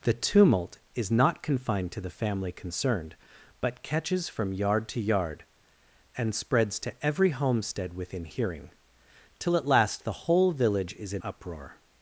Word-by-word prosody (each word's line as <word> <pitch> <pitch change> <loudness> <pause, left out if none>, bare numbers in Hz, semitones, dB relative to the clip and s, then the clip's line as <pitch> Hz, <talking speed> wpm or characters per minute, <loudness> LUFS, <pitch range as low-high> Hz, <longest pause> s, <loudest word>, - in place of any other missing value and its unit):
The 115 - +3
tumult 115 - +5 0.2
is 115 -5 -3
not 130 +8 +4
confined 125 - -1
to 110 - -7
the 90 - -7
family 95 -1 -3
concerned, 90 - -3 0.4
but - - -3
catches 165 +4 -1
from 100 -4 -3
yard 105 +3 0
to 120 - -4
yard, 100 -8 -1 0.7
and 115 -3 -1
spreads 110 -1 +1
to - - -6
every 170 +6 +4
homestead 115 - -1
within 90 -1 -8
hearing, 80 - -5 0.7
till 175 0 +1
at 155 -5 0
last 115 -6 +4
the - - -3
whole 180 +2 +3
village 105 - 0
is 100 -2 -9
in 95 -3 -5
uproar. 80 -6 -10
110 Hz, 155 wpm, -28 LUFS, 95-130 Hz, 0.7 s, tumult